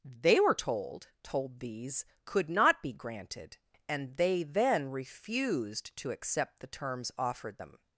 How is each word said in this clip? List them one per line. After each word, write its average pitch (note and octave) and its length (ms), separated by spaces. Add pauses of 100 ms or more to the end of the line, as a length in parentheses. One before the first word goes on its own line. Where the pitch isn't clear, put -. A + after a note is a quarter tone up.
They C3+ 360
were G4 160
told G2 540 (120)
told C3+ 380
these B2 460 (200)
could F3 240
not A3+ 320
be C#3 100
granted, G#2 640 (300)
and C#3 280
they F3+ 260
then E3 480
refused C3+ 1080
to - 120
accept - 500
the - 80
terms B2+ 520
offered B2 400
them. D#2 220 (200)